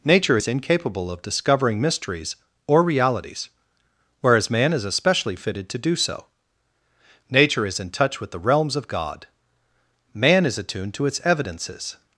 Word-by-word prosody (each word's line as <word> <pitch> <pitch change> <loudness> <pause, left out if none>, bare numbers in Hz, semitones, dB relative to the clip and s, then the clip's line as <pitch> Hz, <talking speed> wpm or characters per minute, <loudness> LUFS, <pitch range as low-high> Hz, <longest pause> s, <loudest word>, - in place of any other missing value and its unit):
Nature 180 - +5
is 105 - 0
incapable 130 - -2
of 90 0 -11
discovering 120 +1 +1
mysteries 100 - -3 0.3
or 155 +3 +6
realities 130 -8 -1 0.7
whereas 120 -3 +4
man 125 +8 +2
is 145 -10 -2
especially 185 - +1
fitted 100 0 -8
to 125 - -6
do 165 +7 0
so. 165 0 -2 1.0
Nature 135 -4 +5
is 95 -2 -4
in 90 -3 -10
touch 135 +7 -1
with 105 - -10
the 90 - -10
realms 145 - +2
of 145 - -5
God, - - -7 0.9
man 175 - +5
is 115 -8 -2
attuned 100 -1 -8
to 140 - -3
its 140 - -2
evidences. 145 - -3
130 Hz, 155 wpm, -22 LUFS, 100-155 Hz, 1.0 s, or